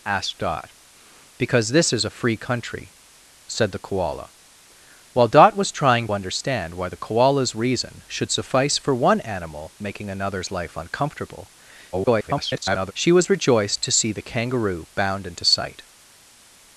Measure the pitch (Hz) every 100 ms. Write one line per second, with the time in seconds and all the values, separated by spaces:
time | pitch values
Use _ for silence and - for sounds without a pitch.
0 | 107 98 - - 98 80 - - - -
1 | - - - - 127 123 107 147 165 113
2 | 104 - 123 110 - 120 - - - -
3 | - - - - - - 107 95 - 98
4 | 82 65 - - - - - - - -
5 | - 127 120 143 190 202 196 - 139 120
6 | 113 101 92 - 143 123 85 87 92 -
7 | - 110 131 139 123 110 123 123 - -
8 | - - 120 - - 131 143 - - 123
9 | 156 214 - 95 82 76 78 - 104 -
10 | 104 98 98 95 - 92 82 - 85 -
11 | 147 - 98 - - - - - - 92
12 | 95 110 - 143 - - - 95 92 -
13 | - 180 165 196 - 117 101 - - -
14 | 113 101 - 120 120 123 104 87 76 -
15 | 98 98 92 90 - - 73 - - -
16 | - - - - - - -